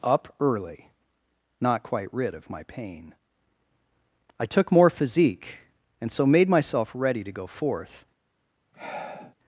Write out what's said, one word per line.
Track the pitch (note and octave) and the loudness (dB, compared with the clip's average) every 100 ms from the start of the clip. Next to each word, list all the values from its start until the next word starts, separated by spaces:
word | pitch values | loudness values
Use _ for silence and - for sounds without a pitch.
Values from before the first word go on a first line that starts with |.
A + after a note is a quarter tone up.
Up | B2 C#3+ - _ | 0 -2 -2 _
early, | C#3 A2 F2 D2+ - _ _ _ _ _ _ _ | -2 -2 -6 -14 -20 _ _ _ _ _ _ _
not | B2 A2+ | -2 -2
quite | - A#2 G2 | -4 -6 -6
rid | B2 A#2+ | -6 -6
of | D#2+ - | -8 -14
my | E2 | -16
pain. | - - G#2+ E2 D#2 _ _ _ _ _ _ _ _ _ _ _ _ _ | -14 -14 -14 -14 -20 _ _ _ _ _ _ _ _ _ _ _ _ _
I | A#2 | 0
took | - F#3+ | 0 6
more | F3 F3 | 8 6
physique, | - C#3 E3 D#3 F2 - - _ _ _ _ | 4 -2 4 2 2 -14 -20 _ _ _ _
and | A2+ | -8
so | - | 0
made | C#3 D#3+ F#3 | 4 4 6
myself | F3 C#3+ C3 A2 | 2 2 -2 -4
ready | B2+ C3 A#2 | -2 -4 -4
to | G2 | -8
go | F#2+ | -10
forth. | F#2 - D3 F2+ D#2+ - _ _ _ _ _ _ _ _ - - - - - _ | -12 -4 -4 -4 -8 -20 _ _ _ _ _ _ _ _ -14 -12 -12 -14 -20 _